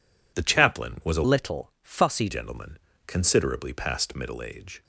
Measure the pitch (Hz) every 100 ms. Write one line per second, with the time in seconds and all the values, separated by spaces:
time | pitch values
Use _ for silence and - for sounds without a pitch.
0 | _ _ _ - - - 139 - 58 55
1 | 85 78 78 135 - 73 - _ - -
2 | 165 - 104 58 55 58 50 78 _ _
3 | - 90 92 117 67 60 67 64 - 62
4 | - 65 62 60 58 55 90 -